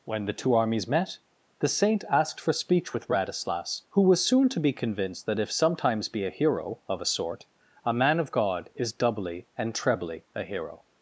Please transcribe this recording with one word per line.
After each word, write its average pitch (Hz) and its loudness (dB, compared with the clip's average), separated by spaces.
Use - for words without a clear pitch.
When 107 -4
the 101 -2
two 123 2
armies 113 2
met, 156 -2
the 147 0
Saint 208 2
asked 151 2
for 160 0
speech - 0
with - -6
Radislas, 92 -4
who 202 4
was 185 6
soon 262 4
to - -4
be 143 2
convinced 98 -4
that 107 0
if 104 -2
sometimes 135 0
be 98 -4
a 92 -2
hero, 104 0
of 92 -2
a 87 -6
sort, - -4
a 117 0
man 139 2
of 147 -4
God 95 0
is 117 -4
doubly 95 -2
and 113 -4
trebly 90 -2
a 101 -6
hero. 82 -8